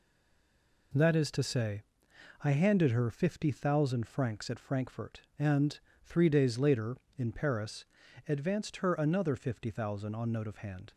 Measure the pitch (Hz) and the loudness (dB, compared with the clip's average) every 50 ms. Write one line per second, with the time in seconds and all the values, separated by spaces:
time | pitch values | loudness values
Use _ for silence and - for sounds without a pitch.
0 | _ _ _ _ _ _ _ _ _ _ _ _ _ _ _ _ _ _ - 135 | _ _ _ _ _ _ _ _ _ _ _ _ _ _ _ _ _ _ 2 4
1 | 156 165 160 160 151 - - - 131 - - 131 113 107 101 101 - _ _ _ | 4 4 4 2 0 0 -2 -4 -4 -2 -2 -2 -2 -2 -6 -8 -12 _ _ _
2 | _ _ _ - - - - _ - 147 139 143 180 208 214 190 165 131 113 120 | _ _ _ -20 -20 -20 -20 _ -2 0 2 4 4 4 4 4 4 4 4 2
3 | 123 117 - - - 165 - - - 151 117 - - 143 147 151 151 131 131 120 | 0 0 0 0 -2 -2 0 0 -2 -2 -2 0 -2 0 2 2 2 2 0 -2
4 | 110 - - - 131 117 107 98 - - 120 - - - 143 131 127 - - - | -4 -4 -2 -2 -2 -2 -2 -6 -8 -10 -10 -10 -6 -4 -4 -4 -4 -6 -8 -12
5 | 104 - - - _ _ _ - 147 151 147 143 143 147 - - _ _ _ _ | -12 -12 -14 -20 _ _ _ -2 2 2 4 4 2 0 -2 -6 _ _ _ _
6 | _ - - 170 175 165 143 147 135 127 110 120 139 147 139 110 107 113 127 - | _ -4 2 4 4 6 6 4 4 4 2 2 2 2 2 2 0 -4 -6 -8
7 | _ _ _ - 123 113 - - - 147 123 107 107 107 - - - _ _ _ | _ _ _ -4 -4 -4 -2 -2 -2 -2 -2 -2 -4 -8 -10 -16 -18 _ _ _
8 | - - - - _ - 151 143 139 185 202 214 208 - - - - 180 175 - | -20 -20 -20 -16 _ -6 -4 -2 -2 -2 -2 -2 -4 -8 -8 -2 0 0 0 2
9 | 151 147 170 202 190 160 127 - - 127 113 - - 117 - - 110 104 104 101 | 2 2 2 2 0 0 -2 -2 -4 -6 -6 -4 -8 -8 -4 -4 -4 -4 -4 -6
10 | 104 107 107 110 117 117 113 113 110 107 101 - - 101 92 92 98 - _ | -6 -6 -6 -4 -4 -2 -2 -4 -4 -8 -10 -10 -10 -10 -10 -12 -16 -18 _